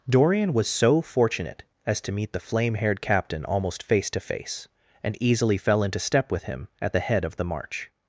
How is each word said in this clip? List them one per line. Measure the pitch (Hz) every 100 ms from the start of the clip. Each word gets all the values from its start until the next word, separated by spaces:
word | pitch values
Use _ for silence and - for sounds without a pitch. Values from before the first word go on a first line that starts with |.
| -
Dorian | 127 151 208 202
was | 117 104
so | - 117 156
fortunate | - - 113 - 85 - - _
as | - 107
to | -
meet | 101 107
the | 90
flame | - 113 117
haired | 107 110 98
Captain | - 98 - 80
almost | - 98 92 -
face | - 107 -
to | -
face, | - - - - - _ _ _
and | 110 104
easily | 120 117 117 98
fell | - 107
into | 101 92
step | - 139 -
with | 87
him | - 65 - _
at | 104
the | 90
head | - 107 82
of | -
the | 87
march. | 78 - - - _